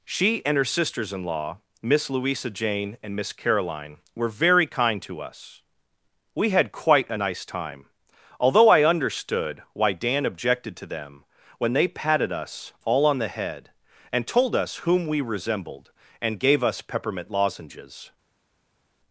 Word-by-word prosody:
She 215 +5 +1
and 145 0 +2
her 135 - +3
sisters 125 - -1
in 95 -1 -6
law, 80 0 -5 0.2
Miss 145 +6 +2
Louisa 130 -1 -2
Jane 105 0 -3
and 100 -1 -8
Miss 105 0 -4
Caroline, 75 -1 -2 0.2
were 115 0 -1
very 170 +10 +5
kind 115 -8 0
to - - -10
us. - - -14 0.7
We 220 - +1
had 190 -2 +3
quite 145 -5 +3
a - - -3
nice 100 -3 -3
time, 75 -7 -8 0.5
although 215 - +7
I 150 - +8
understood 160 -1 0
why 105 -2 +2
Dan 120 +9 -1
objected 125 -5 -1
to - - -12
them 70 -2 -10 0.3
when 115 0 -1
they 140 - +4
patted 155 -3 0
us - - -8
all 140 +3 +3
on 145 -3 +3
the 115 - -1
head - - -7 0.4
and 125 -1 0
told 245 - +2
us - - -1
whom 175 0 +1
we 150 -1 0
resembled 105 -5 -5 0.3
and 110 -3 -2
gave 140 +2 +4
us - - 0
peppermint 110 -6 -6
lozenges. 100 -1 -4
120 Hz, 155 wpm, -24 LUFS, 100-150 Hz, 0.7 s, I